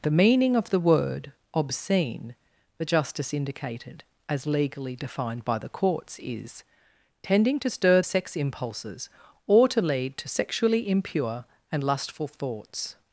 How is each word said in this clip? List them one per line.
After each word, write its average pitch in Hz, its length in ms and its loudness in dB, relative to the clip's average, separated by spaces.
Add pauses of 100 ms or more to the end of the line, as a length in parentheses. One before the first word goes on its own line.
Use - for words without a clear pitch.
"The 151 80 0
meaning 247 440 6
of 233 160 0
the 190 80 2
word 139 520 2 (220)
'obscene,'" 139 800 -2 (460)
the 160 60 -4
Justice 151 500 -2
indicated, 135 680 -6 (240)
"as 143 200 -4
legally 143 480 -2
defined 120 500 -6
by 113 140 0
the - 100 -10
courts - 480 -2
is: - 460 -10 (580)
tending 220 380 4
to 262 100 -2
stir 185 360 4
sex - 340 -4
impulses 120 720 -6 (380)
or 226 220 8
to 233 120 0
lead 135 380 -2
to - 100 -12
sexually 226 640 0
impure 127 560 -2 (260)
and 147 100 0
lustful 139 440 -2
thoughts. - 680 -8 (160)